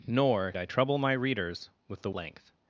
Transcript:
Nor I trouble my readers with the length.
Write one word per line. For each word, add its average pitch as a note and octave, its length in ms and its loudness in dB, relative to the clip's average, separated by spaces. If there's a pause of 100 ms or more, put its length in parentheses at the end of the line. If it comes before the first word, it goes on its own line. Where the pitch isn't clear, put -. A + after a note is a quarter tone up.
Nor A2+ 480 2
I F2+ 100 -4
trouble C3+ 320 2
my C3+ 140 2
readers A#2 580 -2 (180)
with G2 140 -10
the G2 100 -2
length. E2 380 -10 (180)